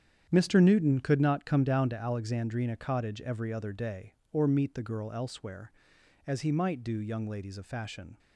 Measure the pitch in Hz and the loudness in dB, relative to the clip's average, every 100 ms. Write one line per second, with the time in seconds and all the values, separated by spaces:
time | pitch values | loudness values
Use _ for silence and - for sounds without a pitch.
0 | _ _ _ 175 175 196 180 208 151 135 | _ _ _ 2 6 8 8 8 4 2
1 | - 143 147 143 - 143 135 135 131 113 | 2 4 4 2 2 2 4 2 0 -2
2 | 117 120 110 120 113 117 123 113 - 127 | -4 -4 -2 -4 -2 -2 -4 -4 -4 -4
3 | 113 107 - 113 113 110 104 98 117 95 | -4 -8 -8 -6 -4 -4 -6 -6 -8 -8
4 | 104 _ _ 156 147 143 139 - 110 110 | -16 _ _ 0 2 2 0 -6 -8 -6
5 | 110 113 127 - 107 95 110 _ _ _ | -6 -6 -8 -8 -12 -12 -16 _ _ _
6 | _ _ - 135 156 151 185 139 117 110 | _ _ -6 -4 0 0 0 -2 -6 -4
7 | 107 110 110 104 98 98 95 120 107 - | -4 -4 -4 -6 -8 -12 -10 -10 -8 -12
8 | 85 - _ | -16 -20 _